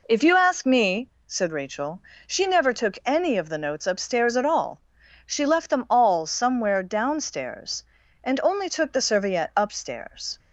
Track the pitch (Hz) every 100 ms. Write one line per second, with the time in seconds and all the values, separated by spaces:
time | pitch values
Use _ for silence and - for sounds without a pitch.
0 | - 220 320 370 370 349 262 254 202 190
1 | 262 _ _ - 180 156 139 - 147 180
2 | - - - - 381 359 262 233 220 -
3 | - 302 359 208 156 156 147 151 190 185
4 | - 240 240 240 277 311 - - _ _
5 | _ - - - 285 330 - 277 240 247
6 | 233 170 160 - 247 254 208 196 185 214
7 | 254 311 - 147 127 - - - _ _
8 | _ _ - 269 320 403 370 - 311 262
9 | - 208 202 180 156 - 208 - - 120
10 | - - - - _